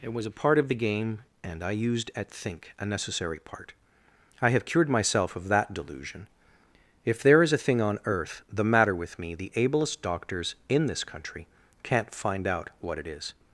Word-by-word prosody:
It 115 Hz, -, -8 dB
was 115 Hz, -2 st, -4 dB
a 110 Hz, -, -6 dB
part 150 Hz, +8 st, +3 dB
of 150 Hz, -2 st, +4 dB
the 130 Hz, -, 0 dB
game 110 Hz, -1 st, -2 dB, 0.2 s
and 85 Hz, -2 st, -9 dB
I 100 Hz, -, -3 dB
used 115 Hz, +2 st, -1 dB
at -, -, -7 dB
think -, -, -10 dB
a 100 Hz, -, -5 dB
necessary 90 Hz, -5 st, -3 dB
part. -, -, -16 dB, 0.7 s
I 120 Hz, -, +6 dB
have 125 Hz, -1 st, +2 dB
cured 170 Hz, -1 st, +3 dB
myself 110 Hz, -5 st, +2 dB
of 90 Hz, +2 st, -9 dB
that 105 Hz, +1 st, +2 dB
delusion. 70 Hz, +2 st, -11 dB, 0.8 s
If 115 Hz, 0 st, -1 dB
there 150 Hz, +3 st, +10 dB
is 165 Hz, -2 st, +4 dB
a 150 Hz, -, +5 dB
thing 125 Hz, -5 st, +2 dB
on 105 Hz, -1 st, 0 dB
earth -, -, -3 dB
the 105 Hz, +2 st, -1 dB
matter 110 Hz, -3 st, +6 dB
with 85 Hz, 0 st, -9 dB
me 85 Hz, -1 st, -7 dB
the 95 Hz, +3 st, -10 dB
ablest 150 Hz, +5 st, +1 dB
doctors 85 Hz, 0 st, -4 dB
in 145 Hz, +4 st, +3 dB
this 115 Hz, -, -2 dB
country -, -, -12 dB, 0.3 s
can't -, -, 0 dB
find 95 Hz, 0 st, -3 dB
out 90 Hz, -4 st, -3 dB
what -, -, -6 dB
it -, -, -9 dB
is. -, -, -9 dB
110 Hz, 200 wpm, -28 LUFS, 95-125 Hz, 0.8 s, there